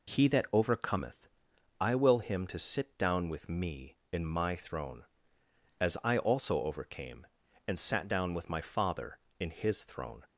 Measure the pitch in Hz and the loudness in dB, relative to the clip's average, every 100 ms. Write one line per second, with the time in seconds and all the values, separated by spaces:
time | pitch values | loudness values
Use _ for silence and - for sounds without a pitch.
0 | - - 139 135 - 107 113 117 - 95 | -2 4 4 4 4 2 4 0 0 -2
1 | 62 - - _ _ _ _ _ 101 127 | -4 -12 -20 _ _ _ _ _ 0 6
2 | 135 120 - 95 92 90 - - 135 - | 6 6 2 -2 -2 -2 0 0 -2 0
3 | 92 90 85 78 - 87 87 71 65 _ | 2 2 0 -4 -4 -4 -2 -6 -14 _
4 | _ 85 80 82 87 90 - 80 69 60 | _ -4 -2 0 -2 -4 -6 -6 -6 -10
5 | - _ _ _ _ _ _ _ 90 - | -18 _ _ _ _ _ _ _ 0 0
6 | 117 120 - 131 - 80 71 - - - | 0 2 2 0 2 0 0 -4 -10 -10
7 | 64 60 92 _ _ _ - 90 - 107 | -10 -12 -20 _ _ _ -4 -2 0 0
8 | 98 98 92 87 - 82 - - 95 85 | 0 0 0 -2 -4 -6 -4 0 0 -2
9 | 58 - _ _ 85 - 107 104 - - | -8 -12 _ _ -8 -2 -2 -2 -6 -10
10 | 62 55 - | -10 -12 -20